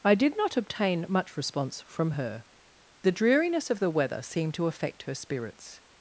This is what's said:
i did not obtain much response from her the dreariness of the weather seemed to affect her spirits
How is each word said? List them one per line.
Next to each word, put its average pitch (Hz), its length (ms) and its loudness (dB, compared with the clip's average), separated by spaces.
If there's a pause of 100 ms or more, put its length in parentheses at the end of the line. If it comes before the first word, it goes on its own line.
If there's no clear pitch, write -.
i 208 120 8
did 277 200 2
not 415 220 0
obtain 190 500 0
much 190 280 -2
response 139 520 -4
from 160 240 -2
her 120 360 -4 (560)
the 190 100 4
dreariness 285 600 2
of 208 80 0
the 190 100 2
weather 131 320 0
seemed 156 340 -2
to 170 120 0
affect - 360 -6
her 135 120 -6
spirits - 680 -10 (200)